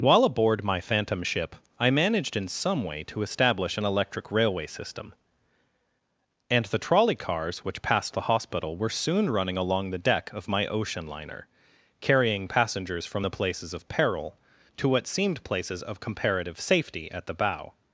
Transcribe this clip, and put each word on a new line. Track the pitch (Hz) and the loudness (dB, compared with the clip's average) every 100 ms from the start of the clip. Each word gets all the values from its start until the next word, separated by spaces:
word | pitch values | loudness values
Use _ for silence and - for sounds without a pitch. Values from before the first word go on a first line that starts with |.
While | 123 185 | 8 6
aboard | 247 120 110 107 | 6 4 4 4
my | 101 92 | 2 0
phantom | - 107 104 92 | 2 0 0 -2
ship | 85 - 82 - _ _ | -2 -2 -4 -8 _ _
I | 123 | 2
managed | 139 185 226 139 110 | 4 2 0 -2 -4
in | 95 | -4
some | - - 175 | -4 -2 -2
way | 90 76 | -2 -6
to | 78 107 | -6 -4
establish | 104 - 127 98 90 - | -4 2 2 4 -2 0
an | |
electric | 104 98 98 - - | 0 2 0 -4 -2
railway | 107 113 90 76 | 2 2 0 -6
system; | - - - - _ _ _ _ _ _ _ _ _ _ _ _ _ _ | -10 -10 -12 -14 _ _ _ _ _ _ _ _ _ _ _ _ _ _
and | 123 | 0
the | 110 110 | 2 -4
trolley | - 175 233 | 4 4 4
cars | 135 - 82 82 - | 0 -2 -2 -2 -4
which | 98 - | -8 -6
passed | - 110 - | 0 0 2
the | 107 - | -4 0
hospital | 113 - 87 80 85 | 0 0 -4 -4 -4
were | 110 | -4
soon | - - 185 202 | -2 0 0 2
running | 107 92 92 | 0 0 0
along | 90 95 95 | 2 0 0
the | 92 | 0
deck | 123 95 - | 2 2 0
of | 104 98 | -10 -2
my | 101 101 | -2 0
ocean | 110 107 92 78 | -2 -4 -6 -8
liner, | 73 76 - - _ _ _ _ _ | -10 -10 -14 -16 _ _ _ _ _
carrying | - 135 120 101 95 | 4 4 4 0 0
passengers | 127 117 98 92 87 - | 2 2 0 -4 -6 -4
from | 104 | -4
the | 98 | -4
places | - 95 90 82 | 0 -2 -2 -8
of | 85 - | -10 -4
peril | - 143 87 78 _ _ _ _ - | 0 2 0 -6 _ _ _ _ -2
to | 135 | 0
what | 127 - | 2 0
seemed | - 202 170 | -2 -2 -2
places | - 92 - 90 | -4 -4 -2 -6
of | - 104 | -6 -8
comparative | - 104 113 95 87 82 | -8 -2 0 0 -2 -8
safety | - 185 - 85 78 | 0 0 0 -10 -8
at | 87 - | -10 -8
the | |
bow. | 82 104 80 78 _ _ | -2 -2 -2 -10 _ _